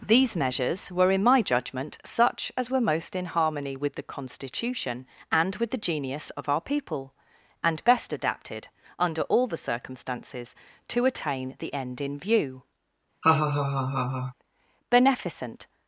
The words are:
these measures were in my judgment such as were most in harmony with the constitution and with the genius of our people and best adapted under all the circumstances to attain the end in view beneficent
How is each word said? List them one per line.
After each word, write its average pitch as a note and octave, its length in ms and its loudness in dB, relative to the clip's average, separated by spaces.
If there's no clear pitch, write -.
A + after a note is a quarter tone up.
these A3+ 340 4
measures C3+ 560 0
were F3+ 200 4
in F#3+ 100 2
my A#3+ 220 6
judgment B2+ 600 -2
such - 540 0
as B3 140 -2
were C4 100 2
most E3 340 0
in F3+ 100 -2
harmony D#3 500 0
with C#3 180 -2
the C#3 100 -8
constitution C3+ 1000 -6
and E3+ 260 2
with A3+ 120 0
the B3+ 80 -2
genius D3+ 540 -2
of - 180 -6
our D3 120 2
people D3 520 -4
and D#3+ 200 0
best - 280 4
adapted B2 580 -4
under D#3+ 260 0
all A#3+ 260 2
the E3+ 80 -4
circumstances B2 1000 -6
to A#3+ 180 0
attain C3+ 540 -2
the D#3 160 -6
end B2+ 260 -6
in C#3+ 160 -2
view C#3+ 460 0
beneficent A#3+ 800 2